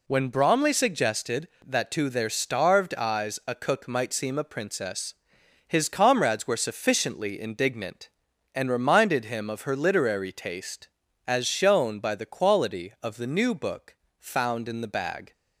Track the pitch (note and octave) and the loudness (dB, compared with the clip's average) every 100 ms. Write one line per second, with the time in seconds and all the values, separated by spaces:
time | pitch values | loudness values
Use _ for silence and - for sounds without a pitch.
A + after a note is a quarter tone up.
0 | _ C3+ C3 C3 C#3+ A#3+ D4 - B3 D#3 | _ 0 0 2 4 6 4 2 0 2
1 | A#2 A2 - A#2+ E3 _ - B2+ A2 - | 0 0 -4 -4 -4 _ -4 -2 -2 -2
2 | C#3+ B2 A2 - - B2+ D#3+ G3 F#3 - | 0 0 -2 -2 -2 2 6 4 2 -4
3 | A2+ G#2+ G#2+ - - A#2+ - C3+ - B2 | -2 -2 -4 -6 -8 -6 -2 -4 -2 -4
4 | B2+ - C3 C#3 D3+ - G#2 - F#2+ F#2+ | -2 -4 -4 -4 -6 -8 -8 -8 -8 -6
5 | - - _ _ _ _ _ E3 D3+ - | -10 -12 _ _ _ _ _ 0 0 4
6 | A3 C4 C3+ A2 - A#2 - - - B3+ | 6 6 2 0 -2 -2 -2 0 2 2
7 | C#3+ F#2+ G#2 G2 A2 A2 C3+ A2+ F#2 - | 0 -4 -6 -6 -8 0 -2 0 -10 -10
8 | - _ _ _ _ C3 C3 B2 B2+ F#3 | -20 _ _ _ _ -4 -2 0 4 4
9 | A3 C#3+ G#2+ A2+ G#2+ G#2+ C#3+ C3+ E3 G3 | 6 2 -2 -6 -6 -6 -4 0 2 4
10 | A#2+ G2+ F#2+ - G#2 F2+ - - - _ | 2 0 -4 -6 -8 -6 -8 -14 -18 _
11 | _ _ - B2+ A#2+ - F#3+ G3 A#2+ G#2 | _ _ -4 -2 0 2 4 4 2 -2
12 | A2 G#2 A2+ - F#3 G#3 A2+ F#2 F2+ _ | -4 -4 -8 0 4 4 2 -4 -10 _
13 | A#2 G#2 A#2+ E3 B3 F#3+ G#2 F2 _ _ | -10 -6 -4 0 0 0 -4 -6 _ _
14 | _ _ - C3+ A#2+ A#2 A#2 A#2 A2+ G#2 | _ _ -4 -2 0 -2 -4 -6 -4 -4
15 | F2 D2+ G2 _ _ _ | -4 -8 -14 _ _ _